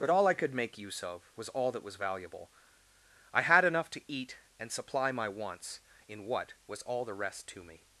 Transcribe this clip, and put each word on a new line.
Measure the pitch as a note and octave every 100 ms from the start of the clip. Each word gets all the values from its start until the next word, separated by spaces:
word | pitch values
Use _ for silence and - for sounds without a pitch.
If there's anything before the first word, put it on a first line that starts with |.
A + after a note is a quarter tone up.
But | D3
all | F#3
I | G3
could | F3 D#3
make | B2+ A#2 -
use | G2+ -
of | F#2 F2 -
was | - G#2+
all | C3+ B2+
that | A#2
was | G2+
valuable: | F#2 G2 F#2+ F2 F2 - - - - _ _ - - -
I | A#2+
had | C3+ F3
enough | F3+ E3 D#3+
to | - -
eat | C#3 B2+ - - -
and | A2+
supply | - - C#3 C3
my | B2+ A2
wants, | G2+ G2+ F2 - - - - -
in | G#2+
what | G2+ A#2 - -
was | - G#2
all | - B2
the | A#2+
rest | G2 G2+ - -
to | G2
me? | F2 E2 _ _